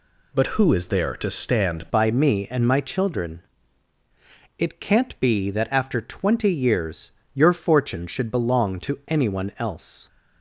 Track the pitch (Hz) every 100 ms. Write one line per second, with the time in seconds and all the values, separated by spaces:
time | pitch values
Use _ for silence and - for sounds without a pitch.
0 | _ _ _ - 170 - 196 92 90 98
1 | 73 - 98 - - 120 95 82 - 110
2 | 110 120 151 101 98 127 120 135 135 -
3 | 196 120 85 82 _ _ _ _ _ _
4 | _ _ _ - _ - 131 - - 208
5 | 254 - 131 104 98 101 110 135 131 120
6 | - - 196 226 208 160 123 98 80 -
7 | - _ _ 135 160 170 - 151 - 85
8 | 87 - 117 123 117 127 101 92 - 139
9 | - 156 117 95 98 - 117 82 - -
10 | - _ _ _